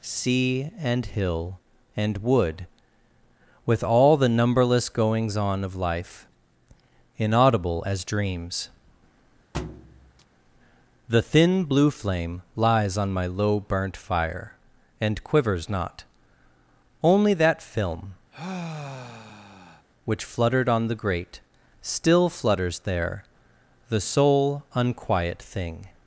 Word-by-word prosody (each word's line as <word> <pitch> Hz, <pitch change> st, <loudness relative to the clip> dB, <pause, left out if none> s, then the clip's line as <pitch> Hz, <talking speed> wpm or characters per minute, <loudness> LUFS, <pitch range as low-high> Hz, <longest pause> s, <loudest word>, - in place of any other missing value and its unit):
Sea, 130 Hz, +3 st, -1 dB
and 120 Hz, -3 st, -1 dB
hill, 90 Hz, -3 st, -4 dB, 0.4 s
and 105 Hz, 0 st, -2 dB
wood, 100 Hz, -7 st, +1 dB, 1.0 s
With 115 Hz, -2 st, +2 dB
all 135 Hz, +7 st, +6 dB
the 130 Hz, -3 st, +3 dB
numberless 120 Hz, +1 st, +3 dB
goings 110 Hz, -2 st, 0 dB
on 100 Hz, -2 st, -1 dB
of 95 Hz, -1 st, -7 dB
life, 85 Hz, -2 st, -5 dB, 0.9 s
Inaudible 110 Hz, -7 st, +3 dB
as 95 Hz, -1 st, -4 dB
dreams! 95 Hz, -4 st, -4 dB, 2.4 s
the 115 Hz, -1 st, +4 dB
thin 180 Hz, +4 st, +5 dB
blue 145 Hz, -1 st, +4 dB
flame 90 Hz, -7 st, -5 dB
Lies 110 Hz, -3 st, +2 dB
on 100 Hz, -2 st, -1 dB
my 90 Hz, -1 st, -2 dB
low 105 Hz, +3 st, 0 dB
burnt 95 Hz, -3 st, -4 dB
fire, 85 Hz, 0 st, -4 dB, 0.5 s
and 105 Hz, -3 st, -2 dB
quivers 105 Hz, -, 0 dB
not; -, -, -6 dB, 1.0 s
Only 200 Hz, +5 st, +5 dB
that 160 Hz, -2 st, +3 dB
film, 95 Hz, -1 st, -6 dB, 1.9 s
which -, -, -3 dB
fluttered 125 Hz, +2 st, +1 dB
on 115 Hz, -1 st, +2 dB
the 115 Hz, -, -3 dB
grate, 95 Hz, -5 st, -5 dB, 0.4 s
Still 175 Hz, +2 st, +3 dB
flutters 100 Hz, -, -1 dB
there, 90 Hz, -2 st, -4 dB, 0.6 s
the 110 Hz, -2 st, 0 dB
sole 140 Hz, +5 st, +3 dB
unquiet 110 Hz, -8 st, -1 dB
thing. 90 Hz, +1 st, -9 dB
105 Hz, 100 wpm, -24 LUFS, 95-125 Hz, 2.4 s, all